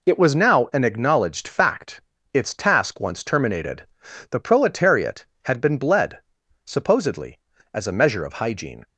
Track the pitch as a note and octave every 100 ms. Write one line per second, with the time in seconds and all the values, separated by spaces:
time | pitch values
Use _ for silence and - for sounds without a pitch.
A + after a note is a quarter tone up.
0 | - E3+ E3+ C#3+ A#3 D#3 A#2+ C#3 A#2+ G#2+
1 | C3 D#3 F2 - - - F#3 - - -
2 | _ _ _ C3+ A2+ - G#3 D3+ F#2+ -
3 | F#2+ F2+ - D3 B2 F2+ D2 B1+ - _
4 | - - - B2+ - B3 B3+ - F3+ C3
5 | C2 - _ _ - B2+ D3 C#3+ C#3 G3
6 | E2+ - _ _ _ _ - C#3 - A#3+
7 | D3+ D#2 B1+ - _ _ _ G#2+ G2 F#2+
8 | D3 G#2 D2 - A#2 G#2 D2 A1+ A1+